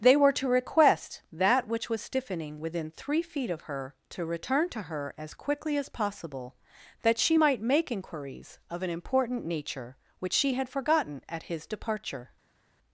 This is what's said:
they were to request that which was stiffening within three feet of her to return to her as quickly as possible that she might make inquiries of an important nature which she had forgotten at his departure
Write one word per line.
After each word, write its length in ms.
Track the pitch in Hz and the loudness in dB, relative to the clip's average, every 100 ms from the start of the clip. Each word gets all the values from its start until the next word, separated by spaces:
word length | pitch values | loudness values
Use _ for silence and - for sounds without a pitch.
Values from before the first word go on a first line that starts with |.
they 140 | 240 | 8
were 160 | 285 285 | 8 6
to 180 | 277 269 | 4 2
request 720 | 254 247 - 302 175 - - _ | 0 2 6 6 6 -2 -16 _
that 360 | 160 185 254 196 | 0 2 2 0
which 200 | 226 - | -4 -2
was 140 | 226 | -4
stiffening 580 | - - - 175 151 151 | -2 -4 -2 -6 -6 -6
within 300 | 160 165 156 | -4 -4 -6
three 320 | - - 311 | -8 -2 -2
feet 300 | 339 285 233 | -2 -4 -2
of 100 | 160 | -4
her 320 | - 139 135 _ _ | -4 -6 -6 _ _
to 160 | - | -6
return 420 | 165 165 - 269 349 | -4 -4 0 0 0
to 120 | 247 | -4
her 320 | 151 156 143 | -6 -4 -4
as 200 | - 156 | -8 -12
quickly 420 | - - 294 320 294 | -6 -4 -2 0 -2
as 120 | 269 | -4
possible 680 | - 208 - 151 135 127 _ _ - - _ | -2 -2 -2 -10 -8 -10 _ _ -20 -20 _
that 160 | 226 233 | 0 2
she 180 | - | 2
might 260 | 320 302 233 | 4 4 2
make 300 | 226 294 330 | 2 2 2
inquiries 680 | 202 - 160 139 127 131 - _ | -6 -6 -8 -8 -10 -14 -20 _
of 120 | 175 | -4
an 80 | 180 | -2
important 540 | 170 - 262 240 247 | -4 0 0 0 -4
nature 520 | - 160 - 139 120 - _ _ | -2 -4 -4 -8 -10 -14 _ _
which 120 | 185 | -2
she 200 | - 277 | 0 0
had 160 | 254 262 | 0 -2
forgotten 540 | 277 262 320 156 139 - | -4 2 0 0 -8 -8
at 240 | 165 - | -10 -6
his 160 | 165 - | -8 -6
departure 640 | 208 - 214 - 131 123 _ _ _ _ _ _ | -8 -4 -4 -6 -10 -10 _ _ _ _ _ _